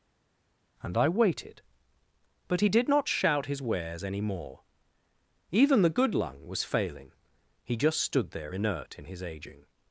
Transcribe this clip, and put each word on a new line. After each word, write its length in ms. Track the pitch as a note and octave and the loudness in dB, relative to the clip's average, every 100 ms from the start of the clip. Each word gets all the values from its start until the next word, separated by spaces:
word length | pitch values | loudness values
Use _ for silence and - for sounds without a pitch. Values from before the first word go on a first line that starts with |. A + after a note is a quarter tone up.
| _ _ _ _ _ _ _ _ | _ _ _ _ _ _ _ _
And 120 | - G#2 | -4 2
I 140 | C#3+ | 2
waited. 520 | F#3+ G#3+ - - - _ _ _ _ _ _ _ _ _ | 4 2 0 -10 -18 _ _ _ _ _ _ _ _ _
But 120 | F3 | 2
he 80 | G#3 | 4
did 200 | G#3+ B3+ | 4 4
not 200 | C#4+ - | 2 2
shout 380 | - F3 D3 C3+ | 0 0 0 -2
his 160 | C#3 | -4
wares 400 | C3 F#2+ E2 E2+ | 0 -2 -2 -6
any 180 | F#2+ G2 | -4 -2
more. 400 | G#2+ F#2+ C#2+ C2 _ _ _ _ _ _ _ _ _ | -2 -4 -8 -12 _ _ _ _ _ _ _ _ _
Even 320 | G#3 C#4 C4 | 4 6 6
the 120 | E3+ | 4
good 200 | E3 B3+ | 4 2
lung 320 | D3+ D#2+ C#2 E2 | 2 -2 -6 -10
was 180 | F#2+ | -8
failing. 480 | - A#2+ F#2+ C#2+ C2+ _ _ _ _ _ | -2 -2 -2 -6 -16 _ _ _ _ _
He 140 | - A#2+ | -6 0
just 240 | D3 - | 0 0
stood 320 | - C3+ F#2 | -2 -2 -2
there 220 | E2 D2+ | -8 -6
inert 460 | F#2 G#2+ E2 - - | -2 0 -2 -6 -14
in 60 | |
his 180 | D2 F2+ | -12 -8
aging. 440 | F2+ D#2 D2 C#2+ C#2+ _ _ | -8 -10 -14 -18 _ _ _